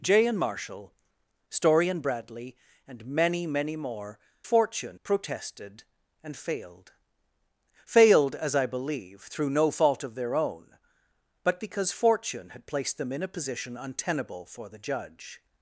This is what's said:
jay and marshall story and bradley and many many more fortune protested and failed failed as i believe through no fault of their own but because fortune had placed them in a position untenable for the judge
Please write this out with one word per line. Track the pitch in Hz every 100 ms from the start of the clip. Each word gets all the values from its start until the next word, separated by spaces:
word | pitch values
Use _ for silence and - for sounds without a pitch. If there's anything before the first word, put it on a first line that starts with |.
jay | - 208
and | 233 214
marshall | 123 98 - 98 101 _ _ _ _ _ _
story | - 165 156 175
and | 180
bradley | 139 120 113 117 123 _ _ _ -
and | 120
many | 113 147 170 175
many | 170 143 151
more | 156 143 107 104 107 _ _
fortune | - 233 220 - 110 90
protested | - 196 196 131 - - 101 98 _ _ _ _
and | 156 143
failed | - 143 90 90 92 _ _ _ _ _ _ _ _ _
failed | - 226 226 180 139 143
as | 156
i | 139 127
believe | 127 135 143 92 98
through | - - 147
no | 143 156
fault | - 156 131
of | 131
their | 113 120 143
own | 147 82 82 _ _ _ _ _ _ _
but | 180 180
because | 208 208 185
fortune | - 233 220 - 117 87
had | 123 -
placed | 143 131 -
them | 127
in | 139
a | 185
position | 180 131 117 127 120
untenable | 135 131 - 156 110 92 87
for | - 107
the | 104
judge | 107 131 85 80 - - _ _